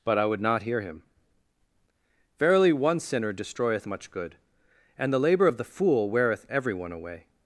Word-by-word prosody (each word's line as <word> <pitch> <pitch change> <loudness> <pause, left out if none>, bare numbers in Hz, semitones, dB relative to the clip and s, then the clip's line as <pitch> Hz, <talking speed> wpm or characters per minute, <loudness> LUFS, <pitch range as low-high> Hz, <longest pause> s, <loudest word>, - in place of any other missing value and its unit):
But 110 -2 +1
I 105 - +3
would 105 -1 -2
not 110 0 +1
hear 120 +1 -3
him. 90 -5 -13 1.4
Verily, 185 -2 +6
one 155 +4 +1
sinner 125 -9 -4
destroyeth 110 +2 -4
much - - -10
good, - - -10 0.6
and 135 +1 -2
the 130 - +3
labor 180 +8 +4
of - - +3
the 120 - -6
fool 120 - 0
weareth 120 +3 0
every 135 -4 -2
one 90 -2 -9
away. 85 0 -13
120 Hz, 175 wpm, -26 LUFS, 105-140 Hz, 1.4 s, Verily